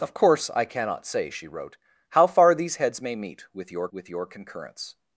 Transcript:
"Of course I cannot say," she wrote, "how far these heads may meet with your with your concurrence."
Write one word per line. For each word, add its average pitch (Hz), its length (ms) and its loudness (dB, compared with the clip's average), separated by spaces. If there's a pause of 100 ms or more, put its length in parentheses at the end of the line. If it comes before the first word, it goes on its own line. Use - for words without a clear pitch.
"Of - 140 -10
course 165 340 4
I 120 160 -2
cannot 107 400 -6
say," 90 240 -4
she 80 180 -14
wrote, 73 300 -14 (320)
"how 165 160 6
far 175 300 6
these 165 220 -6
heads 127 260 -4
may 120 120 -6
meet 101 380 -12
with 92 180 -12
your 87 200 -6
with 90 180 -14
your 87 160 -8
concurrence." 90 720 -16 (220)